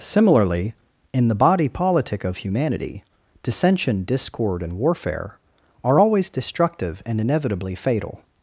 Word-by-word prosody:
Similarly, 110 - +4 0.4
in 125 -2 +3
the 110 -2 +1
body 165 - +4
politic 165 - -1
of 90 0 -4
humanity, 115 +11 -4 0.4
dissension, 140 - +2
discord 110 -6 -2
and 85 +3 -8
warfare 165 +7 -2 0.5
are 130 +8 +5
always 200 -2 +4
destructive 130 - -3
and 115 -1 -3
inevitably 110 - -2
fatal. 115 0 -3
125 Hz, 120 wpm, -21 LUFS, -, 0.5 s, are